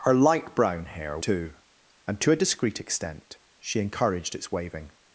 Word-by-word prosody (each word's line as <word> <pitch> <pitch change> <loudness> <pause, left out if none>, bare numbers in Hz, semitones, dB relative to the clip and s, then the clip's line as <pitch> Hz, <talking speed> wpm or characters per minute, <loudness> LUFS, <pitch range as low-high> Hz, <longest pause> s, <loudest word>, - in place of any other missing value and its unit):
Her 130 0 +6
light 155 +4 +5
brown 90 -9 +2
hair 75 -4 -8
too, 85 -4 -2 0.5
and 100 +1 -4
to 155 - +5
a 160 - +6
discreet 125 - +1
extent - - -5 0.2
she 110 - -2
encouraged 95 -4 -1
its - - -8
waving. 80 -4 -7
100 Hz, 165 wpm, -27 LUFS, 85-130 Hz, 0.5 s, Her